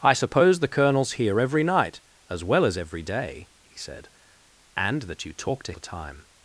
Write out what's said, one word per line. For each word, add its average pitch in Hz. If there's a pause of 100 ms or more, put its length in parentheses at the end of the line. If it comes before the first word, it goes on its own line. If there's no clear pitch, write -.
"I 139
suppose 175
the 147
colonel's 139
here 107
every 135
night, 160 (280)
as 87
well 143
as 92
every 82
day," 95 (200)
he -
said, - (680)
"and 110
that 85
you 76
talk -
to -
the -
time." 73 (200)